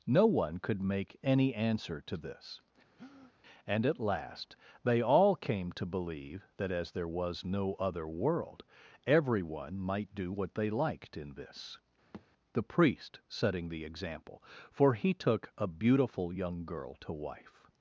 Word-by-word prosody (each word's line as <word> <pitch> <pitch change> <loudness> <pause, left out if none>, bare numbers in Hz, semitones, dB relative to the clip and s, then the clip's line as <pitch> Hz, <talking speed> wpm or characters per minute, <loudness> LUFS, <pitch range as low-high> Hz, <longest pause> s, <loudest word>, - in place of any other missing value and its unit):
No 195 - +7
one 90 - +3
could 100 +1 -3
make 95 0 -3
any 135 -1 +4
answer 110 0 -2
to - - -7
this; - - -12 1.0
and 110 +3 +1
at 135 0 +2
last 105 -4 -4 0.3
they 120 -1 +4
all 195 +9 +7
came 95 - -3
to 100 - -6
believe 85 -1 -7
that 95 -2 -2
as 85 -3 -3
there 90 -2 -4
was 85 0 -4
no 95 +1 -1
other 95 -5 -3
world, 80 +2 -2 0.4
everyone 110 - +2
might 95 +1 -4
do 95 -2 -5
what 95 -3 -4
they 105 -1 0
liked 110 - -2
in 75 -3 -10
this; - - -13 0.7
the - - 0
priest - - +2
setting 90 -3 -1
the 80 -1 -7
example, 80 0 -10 0.3
for 140 -3 +6
he 190 - +2
took 115 -10 0
a 105 - -2
beautiful 95 -1 +2
young 90 -2 -5
girl - - -9
to - - -8
wife. 75 -2 -11
95 Hz, 150 wpm, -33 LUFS, 85-115 Hz, 1.0 s, No